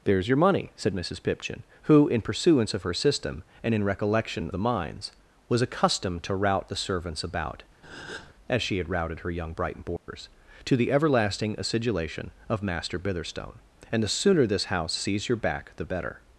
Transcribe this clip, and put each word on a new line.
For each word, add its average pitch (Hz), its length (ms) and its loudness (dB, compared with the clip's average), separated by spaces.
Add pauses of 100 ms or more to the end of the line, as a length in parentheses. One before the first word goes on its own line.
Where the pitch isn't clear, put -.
"There's 95 240 4
your 127 100 4
money," 170 380 4
said 98 200 -2
Missus - 240 -6
Pipchin, - 440 -4 (200)
who, 147 240 8
in 117 160 2
pursuance 123 500 4
of 98 80 -4
her 90 120 -2
system, - 500 -2 (180)
and 113 140 0
in 104 80 2
recollection 104 680 0
the - 80 -6
Mines, 92 540 -4 (360)
was 120 140 2
accustomed 98 640 0
to 101 100 -4
rout 98 360 2
the 101 60 -6
servants 87 480 -4
about, 85 380 -6 (880)
as 117 140 0
she 101 160 -2
had 85 100 -4
routed 82 320 -4
her 90 100 -4
young 85 220 -6
Brighton 85 300 -4
boarders; - 460 -10 (360)
to 139 120 4
the 120 140 2
everlasting 117 680 2
acidulation 98 760 -2 (160)
of 104 160 -2
Master 87 340 -4
Bitherstone, 85 640 -6 (320)
"and 113 100 2
the 104 60 0
sooner 185 360 4
this 101 200 2
house 85 280 -2
sees 101 360 -2
your 117 100 0
back 73 380 -4
the 82 100 -6
better." 85 360 -6 (160)